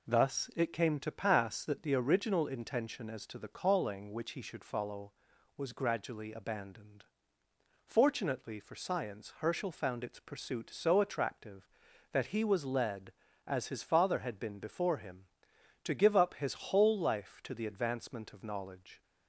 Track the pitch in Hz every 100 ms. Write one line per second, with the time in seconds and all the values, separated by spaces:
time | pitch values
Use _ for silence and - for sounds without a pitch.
0 | - 117 135 - - - 165 - 165 147
1 | 131 - 202 151 113 - - 143 156 135
2 | 123 190 226 185 151 127 117 131 113 -
3 | 110 110 - 110 - - 185 196 123 98
4 | 104 110 117 131 110 107 - 113 104 101
5 | 101 _ _ _ _ - 131 - 131 117
6 | - 110 107 110 107 107 98 98 104 104
7 | - _ _ _ _ _ _ _ _ -
8 | 285 - - 131 - 107 - - - 175
9 | 107 101 - - 160 170 196 - 139 123
10 | 120 - - 139 - 120 - - 160 190
11 | 202 - 120 - 110 98 _ _ _ -
12 | _ 139 123 214 220 190 139 131 113 98
13 | 98 _ _ _ - 135 - 131 - 165
14 | 190 156 117 101 113 101 104 - 180 139
15 | 95 92 98 _ _ _ _ _ - 127
16 | 208 202 - - 139 - - 196 214 214
17 | 156 107 101 - - 113 107 98 120 120
18 | - 117 107 98 107 104 95 92 92 -
19 | _ _